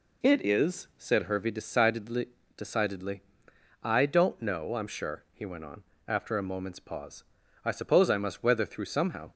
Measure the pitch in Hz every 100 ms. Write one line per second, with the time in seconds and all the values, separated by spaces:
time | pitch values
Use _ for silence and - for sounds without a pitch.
0 | _ _ 262 285 101 104 165 - - _
1 | - 113 - 104 107 107 - 123 113 113
2 | 104 120 120 _ _ - - 113 104 95
3 | 95 98 _ _ - _ _ _ 113 113
4 | 143 170 180 - 110 87 80 117 104 -
5 | 82 76 _ _ 101 87 76 76 _ _
6 | - 107 - 107 95 95 95 87 - 78
7 | 73 - _ _ _ _ 120 - - 160
8 | 165 101 101 - 117 113 101 - 98 139
9 | 180 98 78